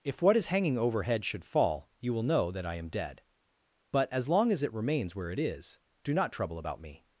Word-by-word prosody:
If 140 0 -5
what 200 +5 +8
is 225 -7 +4
hanging 175 -8 +2
overhead 115 -1 +1
should - - -3
fall, - - +1
you 125 +1 -2
will 115 -1 -1
know 140 - +3
that 90 0 -6
I 85 0 -4
am 85 0 -8
dead. - - -6 0.7
But 135 -1 +2
as 130 -1 -1
long 205 +8 +5
as 170 -9 +2
it 145 - -1
remains 115 - -1
where 90 -3 -5
it 90 - -6
is, - - -2 0.2
do - - -1
not - - +2
trouble 85 - -4
about 80 0 -7
me.' 75 -3 -16
120 Hz, 235 wpm, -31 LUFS, 90-155 Hz, 0.7 s, what